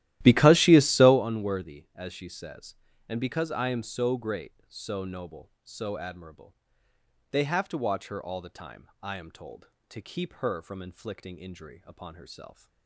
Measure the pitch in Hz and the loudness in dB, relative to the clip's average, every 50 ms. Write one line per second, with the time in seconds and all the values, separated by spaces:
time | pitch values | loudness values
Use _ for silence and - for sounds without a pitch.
0 | _ _ _ _ - 127 117 - - 151 170 - - - 170 151 135 - - - | _ _ _ _ 8 8 8 10 10 8 8 8 10 10 10 10 8 6 6 8
1 | 131 127 135 127 101 113 113 110 101 101 98 95 90 82 73 - - _ _ - | 8 8 8 6 2 -2 -4 -4 -2 -2 -4 -4 -6 -10 -16 -18 -20 _ _ -12
2 | 92 92 - - 92 87 - - - 76 71 - - - - _ _ _ _ _ | -12 -12 -10 -12 -14 -14 -14 -12 -14 -14 -14 -16 -20 -20 -20 _ _ _ _ _
3 | _ - 113 117 127 123 - 160 165 160 - - 127 127 127 120 107 - - - | _ -8 -6 -6 -4 -4 -4 -4 -4 -4 -4 -4 -4 -2 -4 -4 -6 -8 -4 -2
4 | 123 123 127 123 107 107 104 90 71 - _ _ _ _ - - - - 104 98 | -2 -2 -2 -2 -4 -6 -6 -6 -8 -14 _ _ _ _ -20 -16 -10 -8 -8 -6
5 | 95 95 92 92 90 80 78 73 67 _ _ _ _ - - - 110 104 101 76 | -6 -8 -8 -10 -12 -12 -14 -18 -20 _ _ _ _ -20 -12 -10 -8 -8 -6 -8
6 | 85 92 90 90 85 80 78 - - - _ _ _ _ _ _ _ _ _ _ | -10 -12 -12 -14 -18 -20 -20 -20 -20 -20 _ _ _ _ _ _ _ _ _ _
7 | _ _ _ _ _ _ - 143 147 139 165 185 202 - - 151 117 107 98 95 | _ _ _ _ _ _ -2 -2 -2 0 -2 -4 -4 -6 -8 -4 -2 -4 -4 -4
8 | - - 101 98 - - 92 92 87 85 _ - 87 71 58 50 78 _ _ _ | -6 -10 -12 -10 -8 -8 -10 -10 -10 -12 _ -16 -18 -16 -18 -20 -20 _ _ _
9 | - 101 98 92 82 80 - - 87 71 57 - - _ _ _ _ _ - 113 | -12 -12 -10 -10 -12 -16 -18 -18 -18 -18 -18 -18 -20 _ _ _ _ _ -16 -16
10 | - - - 175 180 - - - - 120 95 85 - - 101 95 92 90 - - | -16 -10 -8 -8 -10 -10 -10 -6 -4 -4 -4 -6 -10 -12 -14 -12 -12 -14 -16 -14
11 | - 113 98 - - 92 90 80 85 95 90 - 80 73 62 - _ - - - | -12 -12 -12 -12 -14 -16 -14 -14 -14 -16 -14 -14 -16 -18 -20 -20 _ -20 -20 -16
12 | 87 85 80 80 - - - - - 50 - _ - _ _ _ _ | -16 -16 -16 -18 -20 -20 -18 -18 -18 -20 -20 _ -20 _ _ _ _